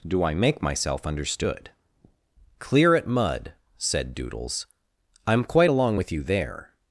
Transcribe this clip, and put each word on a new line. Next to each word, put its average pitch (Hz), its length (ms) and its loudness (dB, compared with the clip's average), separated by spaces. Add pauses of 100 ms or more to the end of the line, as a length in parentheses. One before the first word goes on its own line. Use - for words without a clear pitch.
Do 90 160 2
I 80 100 2
make 113 280 2
myself 71 440 -4
understood?" 76 640 -4 (880)
"Clear 165 360 4
at - 120 0
mud," 107 460 -2 (240)
said 64 380 -4
Doodles. 60 500 -8 (600)
"I'm 117 160 2
quite 165 280 4
along 127 300 2
with 92 140 -2
you 78 120 -2
there. 87 480 -4 (200)